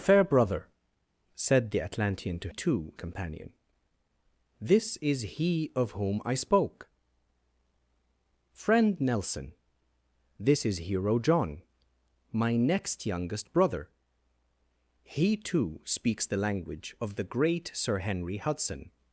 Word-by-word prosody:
"Fair 195 0 +8
brother," 125 - +2 0.7
said 130 -5 +4
the - - 0
Atlantean 95 -4 -3
to - - -8
too 80 -1 -2
companion, 85 -2 -10 1.1
"this 220 +4 +3
is 145 -4 0
he 160 - -2
of 125 -4 0
whom 100 +1 -2
I 120 +2 -1
spoke. 160 +7 +1 1.6
Friend 215 - +3
Nelson, 120 - -1 0.9
this 140 -3 +3
is 100 -4 0
Hero 95 +5 0
John, 120 - +1 0.7
my 115 +1 +1
next 130 +5 +1
youngest 100 +2 -4
brother 185 - +2 1.1
he, 180 - +1
too, 170 - -2
speaks 110 -3 0
the 100 - -2
language 100 -5 -4
of 105 -4 -5
the 100 - -3
great 160 - 0
Sir 105 -5 +1
Henry 95 -1 -4
Hudson." 150 +7 -3
115 Hz, 115 wpm, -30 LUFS, 100-155 Hz, 1.6 s, Fair